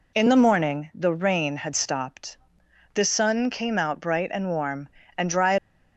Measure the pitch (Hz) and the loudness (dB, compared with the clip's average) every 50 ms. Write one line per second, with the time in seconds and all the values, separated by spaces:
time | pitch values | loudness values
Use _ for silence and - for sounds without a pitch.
0 | _ _ _ 220 214 240 254 262 240 233 208 180 156 147 143 147 151 156 - - | _ _ _ 2 4 6 6 6 6 6 4 4 2 0 -2 -4 -8 -10 -8 -2
1 | 175 180 165 165 185 196 190 170 156 143 143 147 - 156 143 - - - 151 135 | 0 0 0 2 0 0 0 0 -2 -2 -4 -6 -8 -6 -4 -4 -4 -4 -4 -4
2 | 127 135 _ - - - - _ _ _ _ _ _ _ _ _ _ _ _ 208 | -4 -8 _ -16 -18 -18 -18 _ _ _ _ _ _ _ _ _ _ _ _ -2
3 | 202 - - - 220 214 220 233 247 254 - - 233 233 226 190 160 151 147 - | 0 0 0 0 0 0 2 0 -2 -2 -4 -4 -6 -4 -2 -2 -2 -2 -4 -4
4 | - 170 165 165 185 - - 202 190 185 170 156 147 143 139 139 143 - _ - | -4 -2 -2 -2 -2 -4 -6 -6 -4 -2 -2 -2 -2 -4 -6 -8 -12 -16 _ -20
5 | - - _ - 175 180 165 185 185 185 196 196 _ _ _ _ _ _ _ | -20 -16 _ -4 -4 -2 0 2 2 2 2 0 _ _ _ _ _ _ _